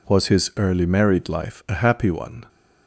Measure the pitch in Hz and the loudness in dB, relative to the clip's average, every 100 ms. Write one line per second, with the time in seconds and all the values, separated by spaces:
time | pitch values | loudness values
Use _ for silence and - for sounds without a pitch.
0 | - 101 - 95 - - 98 90 87 95 | 2 0 4 0 0 -2 0 0 0 2
1 | 104 92 - 82 76 - - 85 120 120 | 2 2 -2 -8 -8 -14 -8 -2 0 0
2 | 101 80 - - - _ _ _ | -2 -4 -8 -14 -20 _ _ _